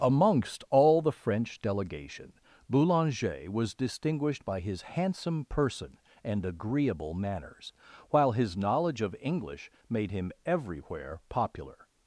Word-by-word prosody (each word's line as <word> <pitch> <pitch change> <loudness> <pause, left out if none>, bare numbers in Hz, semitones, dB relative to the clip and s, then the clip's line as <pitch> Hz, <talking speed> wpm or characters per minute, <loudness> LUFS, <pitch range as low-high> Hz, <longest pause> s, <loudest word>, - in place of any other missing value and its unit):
Amongst 145 +12 +4
all 155 +4 +8
the 155 -1 +3
French 115 -2 -2
delegation 90 -9 -5 0.4
Boulanger 145 - +2
was 110 -2 -1
distinguished 145 +4 -2
by 95 -1 -3
his 95 -1 -6
handsome 170 -3 -2
person 140 -2 -2 0.2
and 100 -2 -2
agreeable 95 - -1
manners, 95 -2 -6 0.4
while 145 -3 +6
his 115 -6 0
knowledge 120 +7 +1
of 105 -4 -1
English 135 - -5 0.2
made 105 -4 -2
him 90 -3 -4
everywhere 135 - -4
popular. - - -4
115 Hz, 120 wpm, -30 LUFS, 100-150 Hz, 0.4 s, all